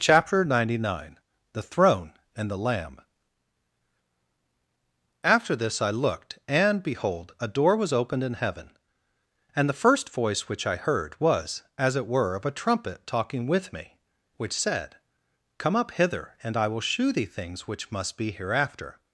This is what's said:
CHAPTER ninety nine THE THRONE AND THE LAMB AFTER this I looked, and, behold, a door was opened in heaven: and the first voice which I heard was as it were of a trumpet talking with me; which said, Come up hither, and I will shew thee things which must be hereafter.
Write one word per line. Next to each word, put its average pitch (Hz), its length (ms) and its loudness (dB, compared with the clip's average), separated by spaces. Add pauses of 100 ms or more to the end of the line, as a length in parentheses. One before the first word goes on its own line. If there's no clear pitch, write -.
CHAPTER 165 400 6
ninety 117 460 2
nine 78 300 -6 (340)
THE 110 100 -6
THRONE 113 520 2 (200)
AND 107 160 -4
THE 98 80 -2
LAMB 95 440 -2 (2250)
AFTER 185 320 4
this 113 240 0
I 104 80 2
looked, 110 580 -2
and, 190 340 2
behold, 95 600 -4
a 117 80 -4
door 156 260 4
was 202 160 -2
opened 127 320 0
in 120 120 -4
heaven: 92 360 -6 (840)
and 143 140 2
the - 160 -4
first 269 260 4
voice 110 380 -2
which - 180 -6
I 95 120 0
heard - 420 -2
was 117 440 0 (140)
as 131 200 0
it 117 100 -4
were 113 260 2
of 98 120 -6
a 139 120 -4
trumpet 226 480 -2
talking 120 400 -2
with 185 280 -2
me; - 260 -14 (380)
which 113 160 -4
said, 117 420 -4 (600)
Come 185 180 2
up 240 160 0
hither, 170 500 -2
and 113 140 -4
I 107 140 2
will 110 180 -4
shew 269 240 0
thee 117 140 -2
things 90 420 -10
which - 240 -8
must 95 240 -6
be 110 160 -4
hereafter. 98 680 -4 (120)